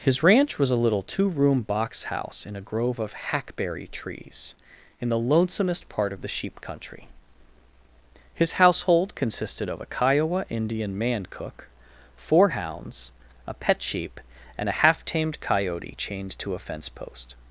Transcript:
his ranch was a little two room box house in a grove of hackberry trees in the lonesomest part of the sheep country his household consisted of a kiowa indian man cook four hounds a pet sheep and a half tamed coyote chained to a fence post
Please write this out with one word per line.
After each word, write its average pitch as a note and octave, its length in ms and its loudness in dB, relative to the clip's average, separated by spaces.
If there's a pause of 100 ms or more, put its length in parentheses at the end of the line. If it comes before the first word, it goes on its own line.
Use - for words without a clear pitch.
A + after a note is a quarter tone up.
his - 220 4
ranch A#3 340 6
was C3 140 2
a A#2+ 100 4
little A2 220 2
two - 260 0
room C#3 340 4
box G#2+ 420 -2
house - 440 -4
in G#2 60 -8
a G2 120 -10
grove A#2+ 300 0
of A2 160 -6 (160)
hackberry F#2 640 -4
trees - 640 -10 (440)
in A#2+ 100 -2
the A#2 100 2
lonesomest F3 680 2
part G2+ 220 -2
of G2 120 -10
the - 40 -8
sheep - 320 -6
country - 520 -12 (1200)
his - 200 2
household F3+ 600 4
consisted A2 560 -2
of E2+ 100 -4
a - 60 -8
kiowa D#3 640 2
indian A2 480 -2
man A2+ 320 0
cook - 380 -12 (500)
four F3 320 4
hounds F2+ 640 -6 (340)
a C3 80 -8
pet - 280 0
sheep - 400 -6 (360)
and G#2+ 120 -2
a - 100 -4
half D#3+ 240 4
tamed D#3 380 -4
coyote F#2+ 560 -2
chained G2 400 -6
to G2 160 -4
a F2 60 -4
fence D#2 300 -8
post - 480 -12 (140)